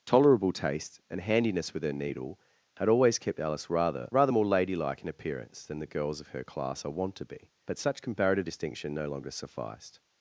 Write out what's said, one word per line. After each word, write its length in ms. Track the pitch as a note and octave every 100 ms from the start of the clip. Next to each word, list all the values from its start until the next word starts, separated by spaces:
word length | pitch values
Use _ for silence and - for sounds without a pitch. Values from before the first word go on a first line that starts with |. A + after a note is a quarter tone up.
Tolerable 460 | - B2 C#3+ A#2+ F#2+
taste 480 | - D#2+ D2+ - - _
and 120 | F#2+
handiness 520 | F#2+ A2+ A#2 F2+ D#2+
with 100 | D#2+
her 100 | D2
needle 460 | C#2+ C#2+ B1+ C2 F#2+ _ _ _ -
had 120 | G2+
always 300 | A#2 B2+ A2
kept 200 | - -
Alice 300 | D#2 D2+ -
rather 400 | E2 E2+ C2+ A#1+
rather 220 | B2+ C#3
more 160 | A#2+ G#2
ladylike 560 | F#2+ F#2 F2 C#2+ C2+
in 60 | E2+
appearance 580 | - D#2+ C2+ A1+ - -
than 140 | D2+
the 60 | D2+
girls 340 | D#2+ D2 D2+
of 80 | D2+
her 160 | C2
class 400 | B1+ - C2 C#2+
are 80 | C#2+
wont 240 | D2+ F#2+ -
to 80 |
be, 260 | - C#2+ _ _ -
but 120 | -
such 240 | C#3+ C3+
comparative 420 | - G#2+ F#2+ G2
distinction 500 | F2 - D#2 - D2+
no 160 | D2 D2
longer 220 | C#2+ C#2
sufficed. 720 | - - - A1 A1 - - _ _